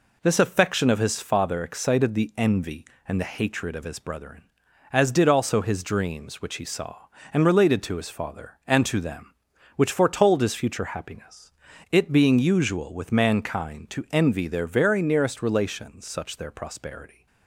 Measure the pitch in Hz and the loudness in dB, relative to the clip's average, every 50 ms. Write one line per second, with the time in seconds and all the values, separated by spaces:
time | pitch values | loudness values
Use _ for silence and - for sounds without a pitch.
0 | _ _ _ _ _ 170 170 - 180 - - - 185 180 - - 143 127 110 101 | _ _ _ _ _ 2 4 4 2 2 4 0 0 2 0 0 2 2 4 4
1 | 110 107 - - - - 107 101 95 85 87 85 85 - - - - - 127 131 | 2 0 0 -4 -4 0 0 0 2 0 -2 -6 -6 -8 -8 -4 0 0 2 2
2 | 131 117 107 107 110 107 _ - 113 110 104 95 82 82 78 82 - - _ _ | 2 2 2 -2 -2 -2 _ 0 2 2 2 2 0 -4 -8 -12 -14 -20 _ _
3 | _ - 92 92 90 - - - 110 104 - - - 85 78 80 76 87 87 - | _ -4 -4 -4 -4 -4 -4 -4 -4 -4 -4 -6 -8 -8 -8 -8 -10 -10 -12 -10
4 | _ 90 78 76 71 71 67 78 _ _ _ _ _ _ _ _ _ _ - 131 | _ -10 -10 -10 -12 -16 -20 -20 _ _ _ _ _ _ _ _ _ _ 2 2
5 | 139 131 127 165 165 147 143 139 127 - - 110 92 110 104 90 90 - 107 101 | 2 4 4 4 4 6 4 4 2 2 0 0 0 0 -4 -4 -4 -2 -2 -2
6 | 95 87 80 76 73 - - - - - - - - - - - - - - - | -2 -2 -6 -8 -12 -14 -12 -12 -10 -10 -10 -10 -10 -10 -10 -10 -10 -12 -14 -18
7 | - _ _ - - - - 147 160 170 175 202 202 165 127 98 - - 95 82 | -20 _ _ -20 -18 -4 0 2 2 4 6 6 4 4 4 0 0 -6 -6 -6
8 | 78 - - - 82 73 - - - - _ _ _ - 131 135 131 - - 101 | -6 -12 -8 -8 -8 -8 -8 -14 -18 -18 _ _ _ 0 2 2 2 2 -2 -4
9 | 85 82 73 71 - _ _ _ _ _ _ _ _ _ _ - 139 - - - | -4 -6 -10 -12 -16 _ _ _ _ _ _ _ _ _ _ 0 0 0 4 2
10 | 185 175 - - 208 202 185 143 120 107 - - - 117 - - 95 - - 87 | 2 2 4 4 4 4 6 4 2 0 0 -2 -4 -4 -4 -4 -8 -6 -8 -12
11 | - - - 107 - - - - - _ _ _ _ - - - - _ - 180 | -12 -12 -16 -18 -18 -20 -20 -20 -20 _ _ _ _ -20 -20 -20 -8 _ 0 0
12 | 196 - 143 147 143 139 131 123 127 170 196 185 147 98 98 87 73 - 82 90 | 2 4 4 4 6 6 6 4 4 4 2 2 2 0 -2 -6 -6 -8 -8 -10
13 | 87 - 113 113 113 110 110 104 104 - - 95 82 76 76 76 92 - - 143 | -4 0 2 2 4 4 2 0 0 -2 -6 -4 -6 -6 -10 -14 -14 -10 -10 -10
14 | - _ - 156 165 143 101 95 87 78 85 85 85 82 90 120 160 202 214 202 | -8 _ 2 2 4 4 2 0 -2 -2 -2 -4 -4 0 0 2 2 2 2 0
15 | 175 151 156 151 143 127 - - 120 117 107 107 101 98 - - 104 107 - - | 0 0 0 0 0 -2 -4 -4 -4 0 0 0 0 -2 -6 -12 -14 -18 -18 -18
16 | - - - 87 82 - - _ 82 76 _ - 78 76 - - - 73 67 71 | -16 -10 -8 -8 -8 -8 -12 _ -12 -12 _ -12 -12 -12 -12 -14 -14 -14 -14 -14
17 | 71 - - _ _ _ _ _ _ | -18 -20 -20 _ _ _ _ _ _